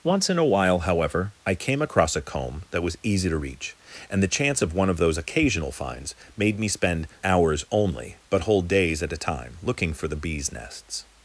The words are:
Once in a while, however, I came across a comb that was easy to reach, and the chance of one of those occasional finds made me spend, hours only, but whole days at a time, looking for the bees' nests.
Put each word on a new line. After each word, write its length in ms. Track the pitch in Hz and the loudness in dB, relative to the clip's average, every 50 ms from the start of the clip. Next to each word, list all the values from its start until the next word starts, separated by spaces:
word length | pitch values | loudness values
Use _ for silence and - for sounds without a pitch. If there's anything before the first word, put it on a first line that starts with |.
| _ | _
Once 280 | 165 190 196 190 - | 2 2 2 2 0
in 80 | 185 170 | 2 4
a 60 | 165 | 4
while, 340 | 139 98 98 95 92 90 87 | 4 6 6 6 4 4 2
however, 540 | 87 95 87 82 80 76 - 85 92 104 - _ _ | 2 0 2 2 0 0 0 -2 -4 -4 -8 _ _
I 80 | 98 95 | -4 -2
came 260 | - - - 135 143 | -2 -2 -2 -2 -2
across 360 | 151 - - 101 82 78 - | -2 2 4 4 4 4 2
a 60 | 78 | -4
comb 420 | 69 - - 76 64 62 65 76 - - | -6 -4 -6 -6 -6 -4 -8 -10 -10 -6
that 100 | - 85 | -6 -2
was 160 | 85 85 82 - - | -2 -2 -4 -4 -2
easy 260 | 110 101 95 90 90 | 0 0 2 2 0
to 80 | 80 | 0
reach, 420 | 78 71 67 62 - - - - _ - - - - - - | -2 -4 -6 -10 -10 -12 -14 -14 _ -20 -20 -18 -18 -12 -2
and 140 | 98 98 | 2 2
the 60 | 98 92 | 2 2
chance 340 | - - 143 143 143 - | 2 0 0 0 2 0
of 100 | 117 82 | 0 0
one 160 | 80 95 95 95 | 2 2 2 2
of 80 | 90 | 2
those 220 | 80 85 82 80 82 | 4 2 2 2 0
occasional 540 | - - - 160 156 135 95 85 78 67 | -6 -2 0 2 2 2 2 0 -4 -6
finds 420 | 65 - 71 65 62 64 69 - - - - - - | -6 -8 -8 -8 -8 -10 -12 -12 -14 -14 -20 -18 -4
made 200 | - 104 107 107 | 0 0 0 2
me 120 | 101 110 101 | 0 -2 -2
spend, 400 | - - - 92 85 80 78 - - - - | 0 0 0 0 0 0 -4 -6 -10 -6 0
hours 400 | 95 92 90 85 80 76 71 - _ | 2 4 6 6 4 2 0 -2 _
only, 460 | - 107 104 95 78 58 58 - - - _ _ | 2 2 2 2 0 -4 -8 -14 -16 -20 _ _
but 120 | 98 95 | -2 -2
whole 220 | 87 107 107 98 | 2 2 2 2
days 380 | 87 85 98 98 92 82 80 76 | 4 2 2 2 4 2 0 -2
at 120 | 85 73 | -4 -6
a 40 | 73 | -6
time, 420 | 78 - - 82 65 60 62 - - | -6 -6 -6 -6 -6 -10 -14 -16 -6
looking 300 | 98 117 127 - 95 82 | -4 -4 -2 -2 -2 -4
for 160 | 76 - - 78 | -2 -4 -6 -6
the 80 | 76 | -6
bees' 340 | 76 78 85 78 73 69 - | -4 -4 -4 -4 -4 -6 -6
nests. 540 | - 60 58 - - - - - - - - - _ _ | -8 -8 -14 -14 -16 -18 -14 -12 -12 -12 -12 -16 _ _